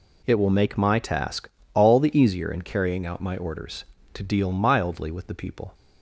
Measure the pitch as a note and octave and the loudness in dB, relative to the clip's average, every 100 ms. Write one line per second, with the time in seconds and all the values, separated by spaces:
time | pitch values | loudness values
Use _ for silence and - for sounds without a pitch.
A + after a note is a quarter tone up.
0 | _ _ - A2+ G2 G2 G#2 - G2+ A2+ | _ _ -2 2 2 2 2 2 2 0
1 | - D#2 C2+ - - _ - G#2 G#2+ B2 | -2 -4 -4 -10 -14 _ -6 4 6 6
2 | D3+ D3+ B2 F2+ D#2+ E2+ E2+ G2+ F#2 F#2 | 4 4 4 2 -6 -6 -4 -2 0 -2
3 | F2 F2 F#2 F#2 F2 D#2 - - - - | -6 -6 -6 -6 -6 -8 -12 -14 -16 -20
4 | - - G2 G2+ F#2+ F#2 A2 C3+ F2 E2 | -18 -12 -2 0 2 2 2 2 0 -4
5 | D#2 E2+ - - - - - - _ _ | -8 -8 -10 -10 -10 -10 -14 -16 _ _